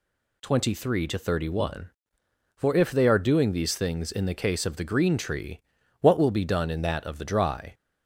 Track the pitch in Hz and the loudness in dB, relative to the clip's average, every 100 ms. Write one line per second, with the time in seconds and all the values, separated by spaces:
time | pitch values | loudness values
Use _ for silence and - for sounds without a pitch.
0 | _ _ _ _ - 139 - 101 127 107 | _ _ _ _ -2 0 0 -4 -2 -2
1 | 80 - - 85 80 95 107 - 92 _ | -2 -4 -2 -2 -2 -2 -4 -6 -16 _
2 | _ _ _ _ _ _ 139 143 175 131 | _ _ _ _ _ _ 0 2 2 4
3 | 123 110 95 156 120 87 82 - 92 82 | 4 4 4 2 2 0 -2 -2 -2 -2
4 | 82 - 95 90 107 90 92 78 90 117 | -4 -2 -4 -2 -2 -2 -4 -6 -4 0
5 | 180 151 - 73 - - _ _ _ _ | 2 0 -4 -8 -8 -14 _ _ _ _
6 | 147 170 143 104 90 90 82 80 82 80 | 4 6 2 2 0 0 0 -2 -2 -2
7 | - 73 73 104 85 - - - _ _ | -6 -10 -2 0 0 -2 -12 -20 _ _